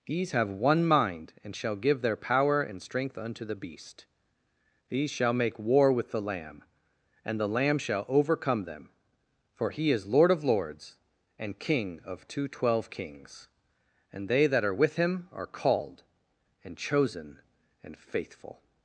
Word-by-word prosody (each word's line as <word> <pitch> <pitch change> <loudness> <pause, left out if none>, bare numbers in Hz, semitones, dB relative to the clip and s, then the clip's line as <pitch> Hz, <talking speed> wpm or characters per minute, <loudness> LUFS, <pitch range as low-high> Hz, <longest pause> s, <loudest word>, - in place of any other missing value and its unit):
These 175 +5 -3
have 115 -5 +1
one 140 +12 +3
mind, 105 - +2
and 100 -2 -12
shall 110 0 -4
give 135 +6 +1
their 125 - +1
power 140 +4 +2
and 105 -9 -7
strength 130 +5 -5
unto 115 +1 -8
the 110 0 -6
beast. 95 - -15 0.8
These 140 +3 -2
shall 125 -4 +1
make 120 -2 -1
war 135 +5 +5
with 120 -3 -1
the 110 - -2
Lamb, 80 -8 -8 0.6
and 110 0 -4
the 105 -1 0
Lamb 135 +7 +2
shall 100 -7 -3
overcome 140 -5 +2
them: 85 - -14 0.6
for - - -3
he 155 0 -1
is 105 -8 0
Lord 170 - +6
of 180 -4 +3
lords, 75 - -2 0.4
and 100 -2 -8
King 105 - -2
of 90 -1 -12
two 140 -2 -5
twelve 115 -5 0
kings; 70 -2 -13 0.6
and 100 0 -9
they 130 +8 +5
that 135 -6 +2
are 100 - +1
with 155 +10 +2
Him 175 +1 0
are - - -8
called, - - -1 0.6
and - - -14
chosen, 120 - -1 0.4
and - - -16
faithful. - - -9
120 Hz, 160 wpm, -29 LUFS, 100-145 Hz, 0.8 s, Lord